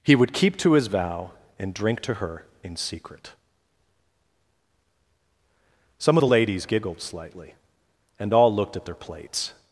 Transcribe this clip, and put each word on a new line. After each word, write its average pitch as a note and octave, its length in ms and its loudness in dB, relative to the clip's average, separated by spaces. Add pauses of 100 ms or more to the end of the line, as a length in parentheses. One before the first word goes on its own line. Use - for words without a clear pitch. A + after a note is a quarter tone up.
He C#3+ 120 8
would B2 180 2
keep F#3+ 240 0
to E3 160 2
his C3+ 140 4
vow F2+ 440 -4 (280)
and F#2+ 140 -6
drink A2 280 -2
to A#2 140 -6
her E2 300 -10 (180)
in F2 120 -14
secret. - 560 -14 (2750)
Some D#3 200 4
of E3 60 6
the C#3 60 4
ladies A2 420 2
giggled G#2 380 -4
slightly, E2 520 -14 (680)
and G#2 140 -2
all A#2 200 6
looked G2+ 220 -2
at F#2+ 100 -8
their E2+ 100 -12
plates. - 580 -12 (180)